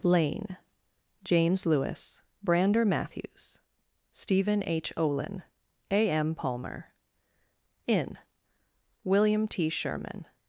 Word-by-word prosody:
Lane, 180 +3 +2 0.7
James 175 +1 +3
Lewis, 155 -5 -1 0.2
Brander 195 +5 +4
Matthews, 205 - -3 0.5
Stephen 200 +1 +1
H. 165 -3 -2
Olin, 165 +5 -1 0.5
A. 210 +2 +4
M. 155 +1 +1
Palmer, 130 -6 -6 0.9
in - - 0 0.8
William 210 +3 +3
T. 170 -6 0
Sherman. 160 - -4
180 Hz, 85 wpm, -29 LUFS, 160-205 Hz, 0.9 s, Brander